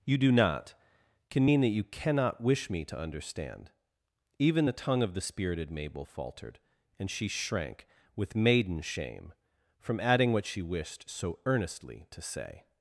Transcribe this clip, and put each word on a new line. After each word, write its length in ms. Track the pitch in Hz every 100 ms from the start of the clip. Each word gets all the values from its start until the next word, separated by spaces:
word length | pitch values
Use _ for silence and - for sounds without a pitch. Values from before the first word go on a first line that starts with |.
You 120 | - 135
do 140 | 131
not, 440 | 120 101 67 - - _ _ _ _ _
can 160 | 139
mean 180 | 135 143
that 80 | 123
you 140 | 107
cannot 580 | 101 - 160 143 123 -
wish 300 | 120 135 -
me 140 | 87
to 140 | 76 65
understand" 720 | 80 76 - - 71 50 - _ _ _ _ _ _ _
even 280 | 147 160
the 80 | 147
tongue 280 | - - 127
of 140 | 110
the 60 | 90
spirited 500 | - - 92 85 76
Mabel 340 | 78 73 71
faltered, 540 | 69 - 64 - 57 - _ _ _ _
and 100 | 95
she 180 | - 107
shrank, 600 | - - 104 73 - _ _ _
with 200 | - 101
maiden 460 | 110 113 123 95 82
shame, 520 | - - 65 50 - - _ _ _ _
from 200 | - 113
adding 320 | 117 123 123
what 140 | 110
she 160 | - 101
wished 480 | 85 87 76 - -
so 300 | - 90 -
earnestly 640 | 131 131 90 - 64 57 80
to 100 | -
say. 440 | - - 50 - _ _